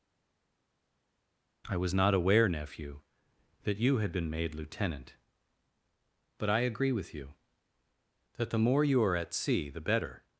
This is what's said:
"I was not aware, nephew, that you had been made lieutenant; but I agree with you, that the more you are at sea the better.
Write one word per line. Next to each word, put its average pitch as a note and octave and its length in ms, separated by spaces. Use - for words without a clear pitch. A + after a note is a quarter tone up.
"I G2 100
was F2+ 180
not F#2+ 180
aware, G2 340
nephew, D2 540
that G2+ 160
you B2+ 180
had G#2 140
been E2+ 180
made D#2+ 240
lieutenant; D#2 640
but G#2+ 100
I A2 120
agree B2+ 320
with G2+ 200
you, C#2+ 220
that A#2 180
the A2 80
more C3 240
you C3+ 180
are F#2+ 140
at E2+ 180
sea D#2+ 380
the D#2+ 100
better. F#2 440